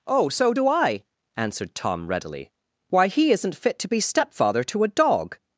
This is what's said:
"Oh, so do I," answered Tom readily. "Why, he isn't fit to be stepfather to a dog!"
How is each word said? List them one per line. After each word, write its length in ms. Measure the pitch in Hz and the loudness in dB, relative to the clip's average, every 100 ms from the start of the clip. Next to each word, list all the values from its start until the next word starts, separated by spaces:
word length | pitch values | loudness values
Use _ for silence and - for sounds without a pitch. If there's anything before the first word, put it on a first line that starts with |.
| - | 0
"Oh, 220 | 269 151 | 0 0
so 240 | - 247 | 2 2
do 160 | 240 269 | 2 2
I," 360 | 320 254 101 _ _ _ | 2 0 -2 _ _ _
answered 380 | - 110 - 95 | -4 -4 -4 -10
Tom 340 | - 104 87 85 | -6 -4 -4 -4
readily. 440 | 90 82 71 69 _ _ _ _ | -6 -6 -12 -14 _ _ _ _
"Why, 180 | 185 190 | 2 2
he 240 | 285 311 | 2 2
isn't 240 | 208 196 | 2 0
fit 240 | 160 240 - | -2 -4 -4
to 80 | 185 | -4
be 120 | - | -2
stepfather 640 | - - - - 104 110 | 0 -2 -2 0 0 2
to 180 | 127 208 | -2 -2
a 40 | 214 | 0
dog!" 520 | 262 311 123 80 - _ | 2 2 2 -2 -14 _